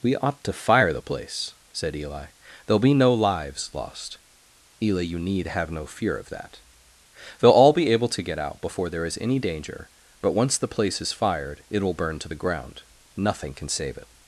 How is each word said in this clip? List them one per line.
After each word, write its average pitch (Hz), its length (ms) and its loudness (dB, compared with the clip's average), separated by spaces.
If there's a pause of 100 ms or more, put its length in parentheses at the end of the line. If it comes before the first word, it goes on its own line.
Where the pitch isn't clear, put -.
We 123 140 2
ought - 280 -4
to 98 100 -4
fire 110 400 4
the 65 80 -6
place," - 540 -8 (160)
said 76 240 -6
Eli.' 73 320 -10 (380)
There'll 107 140 4
be 131 140 6
no 127 200 6
lives 92 600 0
lost; - 440 -10 (640)
eli 101 200 0
you 85 160 -4
need 92 300 -2
have 82 240 -4
no 78 140 -6
fear 98 320 -4
of - 120 -12
that. - 320 -14 (760)
They'll 117 120 10
all 139 220 8
be 160 160 2
able 117 200 2
to - 120 -4
get 85 160 -6
out 73 240 -6
before 90 280 -4
there 82 160 -4
is 85 140 -6
any 127 200 0
danger; 92 500 -6 (320)
but 90 120 2
once 120 240 2
the 123 100 -2
place 104 340 -2
is - 100 -6
fired; 76 580 -2
it 104 120 0
will 95 120 0
burn 80 260 -4
to - 100 -12
the 80 80 -8
ground, 76 480 -6 (320)
nothing 98 380 -2
can 73 160 -10
save - 280 -6
it. - 120 -18 (200)